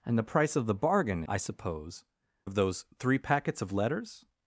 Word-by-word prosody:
"And 115 -1 +2
the 115 - +3
price 150 +6 +2
of 145 -5 +2
the 105 -2 +1
bargain 100 - +2
I - - -1
suppose, 85 -1 -6 0.4
of 95 +1 -11
those 95 -2 +1
three 130 +1 +3
packets 145 +3 0
of 95 - -5
letters?" 115 - -2
115 Hz, 190 wpm, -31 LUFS, 95-150 Hz, 0.4 s, the